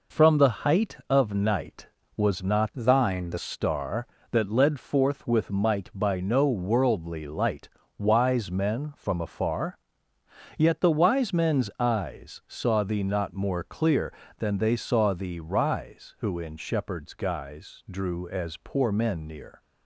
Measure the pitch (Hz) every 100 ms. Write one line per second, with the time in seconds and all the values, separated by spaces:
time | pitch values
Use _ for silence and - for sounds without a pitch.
0 | _ - 202 151 139 110 147 175 220 -
1 | _ 139 113 101 104 95 - - - _
2 | _ - 104 95 95 104 110 135 117 135
3 | 113 90 87 85 - - 95 73 71 107
4 | - _ _ 113 101 113 147 147 - 143
5 | 135 143 - 117 - 98 110 101 - 101
6 | 101 95 95 127 143 104 90 120 131 87
7 | 82 80 73 80 110 78 - _ _ -
8 | 104 110 127 127 92 92 101 117 151 -
9 | - 87 82 - 90 80 165 - _ _
10 | _ _ _ - - - 156 165 175 151
11 | 175 269 247 170 165 143 104 - 120 113
12 | 82 - 67 - _ - 120 110 101 107
13 | 98 101 98 92 98 87 - - 160 135
14 | 78 - - _ 110 101 110 117 - 117
15 | 107 92 95 85 80 101 147 107 - -
16 | - _ 110 85 80 78 - 107 - 87
17 | 76 - 95 80 71 76 - - - 92
18 | 95 87 87 92 85 - - 139 120 101
19 | 117 87 78 76 58 - _ _